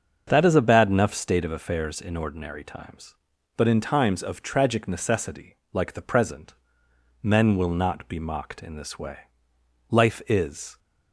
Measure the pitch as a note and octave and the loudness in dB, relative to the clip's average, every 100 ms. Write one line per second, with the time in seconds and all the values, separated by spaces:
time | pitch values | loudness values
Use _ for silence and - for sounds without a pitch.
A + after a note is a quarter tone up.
0 | _ _ - C#3 F3 D#3 A#2 A2+ G#2 F#2+ | _ _ 0 4 6 4 6 6 6 4
1 | G2+ - - F2+ D#2+ D#2+ - E2 D#2 D#2 | 2 0 -2 0 0 -8 -6 -4 -4 -8
2 | F2+ E2 D#2 D#2 D2 D2 C#2+ - - - | -8 -6 -6 -8 -12 -14 -16 -18 -18 -20
3 | - _ _ _ _ - A2+ A2+ - D3 | -20 _ _ _ _ 0 2 2 2 0
4 | A#2 F2+ F#2 E2+ - C3+ C3+ A2+ - F2 | 2 0 -6 -10 -4 0 0 0 -6 -6
5 | - A2 - C#2+ - _ _ F#2+ F2+ - | -2 -2 -4 -12 -20 _ _ -6 -6 -8
6 | - B2+ F#2 C#2+ - _ _ _ _ _ | 0 0 0 -6 -18 _ _ _ _ _
7 | _ _ G2+ G#2+ A2 G2 F2 E2+ F#2 F2 | _ _ 2 4 4 4 0 0 -2 -4
8 | - E2+ D#2+ D2+ - - E2 D#2 C#2+ - | -10 -8 -6 -8 -10 -16 -14 -14 -14 -12
9 | C#2 C#2 _ _ _ _ _ _ _ A#2 | -12 -14 _ _ _ _ _ _ _ 4
10 | A#2 - - G#2 D2+ C#2+ - - _ _ | 4 0 -2 0 0 -8 -18 -20 _ _
11 | _ | _